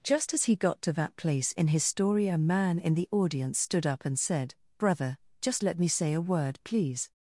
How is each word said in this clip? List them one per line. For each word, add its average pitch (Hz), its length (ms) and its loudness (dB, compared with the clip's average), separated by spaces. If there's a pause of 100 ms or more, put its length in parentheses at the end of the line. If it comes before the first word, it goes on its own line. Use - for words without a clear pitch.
Just - 300 0
as 320 120 0
he 226 100 4
got 185 260 0
to 165 120 0
that 156 220 -2
place 139 360 -2
in 165 160 0
his 151 160 2
story 202 440 2
a 175 100 0
man 175 420 2
in 160 160 2
the 175 160 -2
audience 156 480 0
stood 170 260 0
up 143 180 -2
and 135 140 -2
said: 135 380 -2 (220)
'Brother, 139 420 0 (220)
just 254 200 -2
let 180 160 0
me 175 120 2
say 151 240 0
a 165 80 0
word, 165 420 -2
please. 147 480 -2 (220)